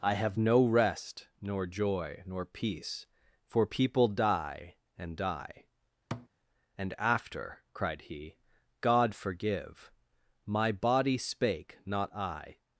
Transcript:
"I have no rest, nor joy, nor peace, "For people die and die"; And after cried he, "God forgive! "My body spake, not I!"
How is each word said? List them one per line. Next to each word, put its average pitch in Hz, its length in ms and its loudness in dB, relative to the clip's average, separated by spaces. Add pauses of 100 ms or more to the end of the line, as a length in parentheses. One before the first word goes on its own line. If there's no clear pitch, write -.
"I 101 120 2
have 107 200 0
no 117 300 6
rest, 113 600 2 (140)
nor 101 260 -2
joy, 90 560 -2
nor 92 220 -6
peace, - 580 -6 (400)
"For 110 220 2
people 127 420 2
die 90 680 -2 (200)
and 85 220 -8
die"; 90 500 -6 (1120)
And 98 200 -4
after 107 760 -2
cried 80 300 -4
he, 78 380 -12 (420)
"God 120 340 4
forgive! 90 760 -6 (520)
"My 107 300 0
body 131 420 2
spake, - 680 -2
not 101 280 -2
I!" 82 440 -6 (220)